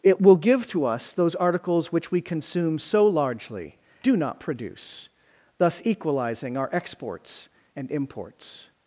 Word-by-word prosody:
It 190 -1 +6
will 195 0 +10
give 240 +7 +3
to 175 - -1
us 115 +2 -3
those 175 -1 +1
articles 175 -2 0
which 165 -1 -2
we 180 -1 +1
consume 165 -1 -2
so 210 +7 +4
largely 140 - -1 0.2
do - - +4
not - - -2
produce, - - -9 0.5
thus 175 -2 +2
equalizing 135 - -2
our 135 0 -2
exports 175 0 -7 0.3
and 135 -2 -9
imports. 140 -2 -8
170 Hz, 140 wpm, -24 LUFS, 140-180 Hz, 0.5 s, will